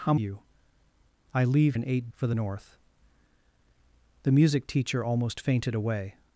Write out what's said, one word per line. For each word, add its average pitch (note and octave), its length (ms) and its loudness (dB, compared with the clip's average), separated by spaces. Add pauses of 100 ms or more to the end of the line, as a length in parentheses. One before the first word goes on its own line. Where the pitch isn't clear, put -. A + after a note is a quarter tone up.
How D3+ 140 4
you"?"" G2+ 180 -6 (960)
I B2+ 120 2
leave C#3+ 320 2
in A#2+ 140 -4
eight B2+ 300 -4
for - 100 -4
the A#2 80 -2
North." G#2 420 -6 (1500)
The C3+ 80 2
music C#3+ 340 4
teacher B2+ 380 -4
almost A#2+ 380 -4
fainted B2+ 340 -2
away. G#2 400 -4 (200)